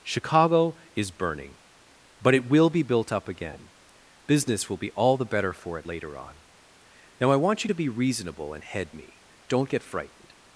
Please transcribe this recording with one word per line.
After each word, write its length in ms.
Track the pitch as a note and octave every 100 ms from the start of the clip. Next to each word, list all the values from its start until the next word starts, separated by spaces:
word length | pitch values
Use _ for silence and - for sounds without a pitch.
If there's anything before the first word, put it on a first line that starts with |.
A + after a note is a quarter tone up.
"Chicago 720 | - - - D#3+ E3 E3 E3 D#3+ -
is 160 | - G2
burning, 460 | - F2 D2+ C#2 - _ _ _ _ _ _
but 140 | B2+
it 160 | C3 B2
will 200 | D3 E3
be 140 | E3
built 280 | C3+ A#2+ A2
up 160 | G#2 -
again. 440 | F2+ E2 C#2+ E2 _ - - - - -
Business 420 | D3 C3 G#2 -
will 80 | G2
be 140 | G#2
all 260 | - B2 C3
the 80 |
better 280 | A#2 G#2 G2
for 240 | E2+ F2 E2
it 80 |
later 320 | D#2+ E2+ D#2 C#2
on. 220 | C2+ - _ _ _ _ - - - _
Now, 100 | B2+
I 60 | C#3
want 280 | F3 G#3+
you 40 | G#3
to 80 |
be 140 | F3 D3+
reasonable 640 | A2+ C3 A2+ F2+ D#2 D2
and 100 | D2+
head 300 | - G#2 F2
me. 300 | D#2 - - - - -
Don't 220 | B2+ C3+
get 140 | B2+
frightened." 520 | - F2+ C#2+ - - - -